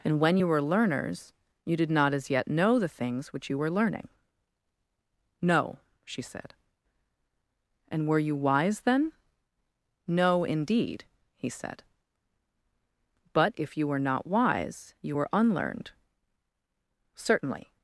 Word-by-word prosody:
And 150 - +1
when 160 +4 +5
you 185 -2 +3
were 155 -3 +3
learners 180 - 0 0.3
you 170 +1 0
did 165 -1 0
not 145 -2 +4
as 140 -1 -4
yet 130 -2 +1
know 215 +10 +4
the 180 - 0
things 125 0 -6
which 140 -1 -9
you 140 - -2
were 155 +3 -1
learning? 215 +6 -1 1.3
No, 170 -3 +2 0.3
she - - -8
said. - - -14 1.4
And 155 -1 -2
were 155 0 +4
you 150 -1 -1
wise 140 +9 +2
then? 275 +6 +2 0.9
No, 180 0 +3
indeed, 155 +10 -1 0.3
he - - -6
said. - - -11 1.5
But 155 -1 +4
if 155 -2 -6
you 155 -1 0
were 140 -1 -1
not 135 0 -1
wise 225 +8 0
you 145 - -6
were 145 0 -1
unlearned? 220 +3 +1 1.2
Certainly. - - -1
160 Hz, 130 wpm, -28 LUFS, 145-185 Hz, 1.5 s, when